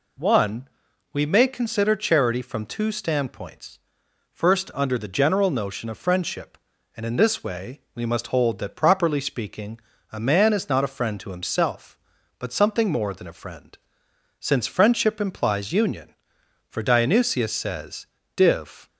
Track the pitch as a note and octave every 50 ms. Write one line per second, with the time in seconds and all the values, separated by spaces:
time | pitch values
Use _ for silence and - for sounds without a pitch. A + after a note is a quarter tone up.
0 | _ _ _ - D3 G3 A3+ F#3 A2+ G2+ G#2+ A#2+ C3 _ _ _ _ _ _ _
1 | _ _ - D3 D3 D3 E3+ G#3+ C4 C4 - - A#3+ A3 - G#3 G3+ G#3 G#3+ G#3+
2 | - - E3 D3 C3 A#2+ A2+ B2+ B2 _ - A2 G#2+ - - - G#3+ A3 G#3 -
3 | - - D#3 D3 C#3 B2 - - F#2 - - _ - - - _ _ _ _ _
4 | _ _ _ _ _ _ _ _ - F3+ F#3+ F#3 - - - C#3 C#3 C3 B2+ A2
5 | G#2+ G2 F2 - C3+ D#3 F#3 G3+ G3+ F#3 D3 A#2+ G#2 G2 - - - A2+ A2 -
6 | - F3+ F3+ F#3 E3+ - - F#2 E2 _ _ _ _ _ _ _ _ _ _ -
7 | A2 A#2 A#2 B2 G#3 A3 - - - G#2 F2+ F2+ F#2 A2 C3+ _ _ _ _ A#2+
8 | A#2+ A2+ A#2+ A2+ - - - B2+ B2 A#2 G#2+ G#2 G#2+ G2 _ - - E3 G3 F#3+
9 | F3 D#3+ D3+ C#3+ - - _ - G#2+ G2+ - - G#2 G#2 A2+ A#2 _ _ _ _
10 | _ _ - A2 A2+ B2+ D3+ F#3 G#3+ A3 G#3+ G3+ - - C#3 C3 C#3 C3+ - -
11 | B2 A2+ G#2 G2 - G2+ F#2 F2+ F2 - - - E3+ C#3 F#2 - - - _ _
12 | _ _ _ _ _ _ _ _ C3 B2 - - G3+ A3 G#3+ - A3+ G#3 D3+ B2
13 | G#2+ G2+ F#2+ - G2 E2+ E2 - - F#2 E2+ D2 D2 D2 - _ _ _ _ _
14 | _ _ _ _ _ _ _ _ - - D3 B2+ - - - - G3 A#3 A#3 -
15 | - A3 G#3+ - G#3 G3 F#3 - - A2+ G#2 G2+ G2+ G#2 C#3+ G3+ A#3 F#3 A2 E2
16 | - _ _ _ _ _ _ _ _ _ _ _ _ _ - A#2 G#2+ B2+ B2 A#2+
17 | A#2 B2+ F3 A#3+ A#3+ - - C3 A2+ - - - - G#2 F2+ D#2+ D2+ D2 - -
18 | - _ _ _ _ _ _ - F#3+ F3 A2 E2 D#2 - - - - _ _